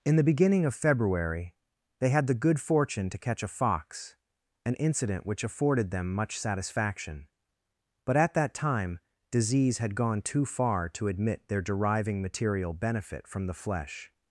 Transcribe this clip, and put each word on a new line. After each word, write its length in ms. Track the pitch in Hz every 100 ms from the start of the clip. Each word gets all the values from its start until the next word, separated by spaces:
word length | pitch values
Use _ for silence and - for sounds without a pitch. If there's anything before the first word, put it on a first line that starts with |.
In 120 | -
the 80 | 160
beginning 420 | 151 143 190 196
of 80 | 156
February 800 | - 156 131 107 90 82 82 87 _ _ _ _ _
they 100 | 127
had 160 | 147
the 160 | 135 120
good 180 | 151 156
fortune 480 | - 156 139 - 95
to 80 | 98
catch 240 | - 113
a 40 | 104
fox, 680 | - 120 82 - - - _ _ _ _ _
an 80 | 117
incident 520 | 127 160 151 110 92 98
which 160 | 104
afforded 480 | 113 - 143 131 98
them 200 | 92 90
much 280 | 95 107 -
satisfaction, 880 | 110 98 95 - 107 98 - 73 73 _ _ _ _ _ _ _
but 140 | - 135
at 160 | 165
that 220 | 165 143
time 440 | - 151 120 90 85 _ _ _
disease 480 | 120 110 135 131 117
had 160 | 113
gone 300 | 101 117 107
too 200 | - 147
far 460 | 135 - 123 98 85
to 180 | - 104
admit 400 | 92 110 95 _
their 120 | 101
deriving 580 | 90 98 104 110 107 101
material 540 | 95 - 110 98 87
benefit 540 | 82 113 117 - 73 -
from 180 | 98
the 160 | 92 87
flesh. 500 | 104 90 71 - - _ _